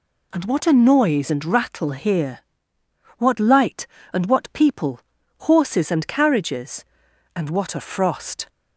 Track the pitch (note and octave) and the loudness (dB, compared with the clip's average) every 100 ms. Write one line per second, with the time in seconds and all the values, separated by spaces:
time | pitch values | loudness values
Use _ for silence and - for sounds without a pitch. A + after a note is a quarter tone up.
0 | _ _ _ F3+ G3 C#4+ E4 C4 A#3 C#4 | _ _ _ -8 -4 -2 4 6 6 6
1 | G3+ D3 C3+ D3 D#3 A#3+ A#3+ - D3 C#3 | 4 0 0 -4 0 -2 -2 -8 -8 -4
2 | G#3+ F#3 C#3 B2 _ _ _ _ _ _ | -2 -2 -2 -8 _ _ _ _ _ _
3 | _ _ B3 A#3+ G#3+ C4+ B3 - - - | _ _ -2 0 4 4 2 -6 -18 -20
4 | - F#3+ F3+ B3+ - - D4+ - D3 A#2+ | -8 -6 0 -2 -2 0 0 0 -6 -6
5 | _ _ _ _ - D#4+ C#4 F#3+ D#3 E3 | _ _ _ _ 2 4 4 -2 0 -2
6 | D#3 - D4+ B3+ E3+ B2+ B2+ - _ _ | -4 0 0 0 -2 -8 -10 -16 _ _
7 | _ _ _ F3+ D3+ F3 F3+ D3 - - | _ _ _ -8 -4 -4 -4 -8 -10 -2
8 | F#3 - - - - _ _ | -2 -2 -12 -14 -14 _ _